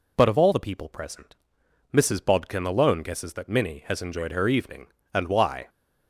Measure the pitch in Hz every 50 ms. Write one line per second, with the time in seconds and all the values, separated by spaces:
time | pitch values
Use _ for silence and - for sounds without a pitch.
0 | _ _ _ - 123 110 104 147 165 196 196 - - 104 95 - 85 78 - -
1 | 80 - - - 69 _ - _ _ _ _ _ _ _ _ _ _ _ - 139
2 | 135 - 107 92 _ - 95 90 - - - 95 90 90 92 113 147 147 95 82
3 | 78 - - - - 85 - - 85 - 104 127 113 82 78 87 _ - 98 -
4 | 90 87 82 85 82 82 80 90 95 113 135 123 - - - - 62 _ _ _
5 | _ _ - 98 90 82 95 110 107 71 65 65 - _ _ _ _ _ _ _
6 | _